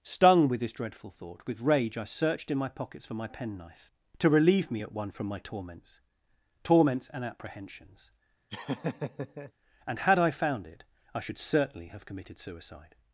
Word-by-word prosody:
Stung 185 Hz, -5 st, +7 dB
with 125 Hz, -3 st, -1 dB
this 115 Hz, -2 st, -4 dB
dreadful 110 Hz, -3 st, -10 dB
thought, 85 Hz, -1 st, -16 dB
with 120 Hz, -3 st, -7 dB
rage 130 Hz, -5 st, +2 dB
I 115 Hz, -2 st, -6 dB
searched 160 Hz, +10 st, -2 dB
in 145 Hz, -, -1 dB
my 135 Hz, -1 st, -2 dB
pockets -, -, -11 dB
for -, -, -9 dB
my 110 Hz, 0 st, -6 dB
penknife, 100 Hz, -9 st, -12 dB, 0.3 s
to 165 Hz, -, +5 dB
relieve 165 Hz, +2 st, +5 dB
me 110 Hz, -2 st, -4 dB
at 105 Hz, -, -10 dB
one 105 Hz, -1 st, -6 dB
from 105 Hz, -, -8 dB
my 100 Hz, -2 st, -7 dB
torments 90 Hz, -4 st, -13 dB, 0.6 s
torments 150 Hz, -7 st, +5 dB
and 125 Hz, -, -8 dB
apprehensions; 105 Hz, -4 st, -13 dB, 1.8 s
and -, -, -6 dB
had 195 Hz, +1 st, +6 dB
I 170 Hz, -1 st, +5 dB
found 140 Hz, -, -3 dB
it, 80 Hz, +1 st, -21 dB, 0.3 s
I -, -, -5 dB
should -, -, -9 dB
certainly 140 Hz, -, 0 dB
have 100 Hz, +2 st, -17 dB
committed 95 Hz, -1 st, -14 dB
suicide. 85 Hz, -4 st, -13 dB
115 Hz, 170 wpm, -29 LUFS, 100-150 Hz, 1.8 s, Stung